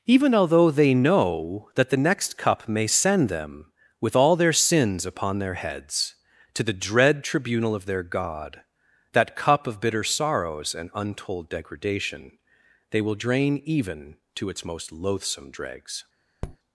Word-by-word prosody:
Even 265 +2 +6
although 170 -5 +6
they 145 -3 +5
know 95 - +1
that 130 -1 +2
the 140 - +3
next 170 +9 +1
cup - - 0
may 110 0 -1
send 190 - +4
them, 75 -1 -9 0.3
with 115 0 -3
all 140 +7 +7
their 170 -2 +3
sins 120 - +4
upon 100 +2 -5
their 95 -2 -5
heads, - - -4 0.4
to - - -1
the 115 - -2
dread 125 +10 +3
tribunal 120 -8 -2
of 100 -3 -9
their 95 -2 -3
God, 85 -4 -8 0.5
that - - +2
cup 145 -1 +2
of 110 -5 -7
bitter 110 -2 -1
sorrows 85 - -1
and 85 +2 -11
untold 100 -5 -8
degradation, 100 -1 -7 0.5
they 110 - 0
will 105 0 -2
drain 130 +6 0
even 115 - -5 0.2
to - - -6
its - - -9
most 85 -1 -10
loathsome 85 -5 -5
dregs. - - -10
110 Hz, 150 wpm, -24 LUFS, 90-145 Hz, 0.5 s, all